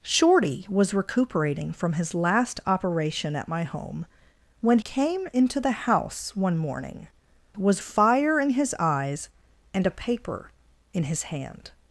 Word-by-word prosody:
Shorty 335 - +4
was 200 0 +2
recuperating 170 - -1
from 170 -1 -2
his 170 +1 -3
last 220 +9 +2
operation 165 -5 -1
at 140 - -6
my 165 +1 -3
home 165 +1 -9 0.5
when 235 0 +5
came 310 - -2
into 255 +2 +3
the 265 -5 -1
house 225 -2 0
one 190 -3 0
morning 155 -5 -6 0.5
was 200 -1 +2
fire 270 +8 +4
in 280 0 +2
his 270 0 0
eyes 145 -2 -1 0.4
and 190 -1 +1
a - - +1
paper 240 +4 -6 0.4
in 175 -5 -1
his 155 +1 -2
hand. 150 -5 -10
195 Hz, 140 wpm, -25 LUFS, 165-245 Hz, 0.5 s, when